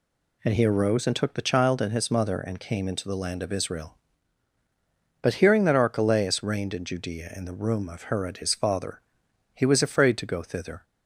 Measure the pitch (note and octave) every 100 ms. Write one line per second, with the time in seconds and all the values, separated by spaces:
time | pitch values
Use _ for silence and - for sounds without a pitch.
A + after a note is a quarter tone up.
0 | _ _ _ _ B2 A2 A2+ G2+ G2+ A#2
1 | B2 A#2+ C#3 - - C3 B2+ B2+ G2+ A2+
2 | - A#2 G#2+ F#2+ F#2+ F#2 - G#2 F#2+ F2+
3 | G2 F#2+ F2+ F2+ F2+ G2 - E2+ D#2 _
4 | _ _ _ _ _ _ _ _ _ _
5 | _ _ B2 - F#3+ G#3+ F#3 C3+ A#2 -
6 | A2 A2 F#2+ - G#2 G#2 G2 F2+ F2 F2+
7 | F2 E2 E2+ F#2+ F2+ F2+ G#2+ A2 F#2 E2+
8 | - A2 F2+ F2 - - A2 F#2+ - -
9 | _ _ _ _ _ - C3 C#3 C#3+ -
10 | C3+ A2 A2+ F2 - F2+ E2 E2+ _ _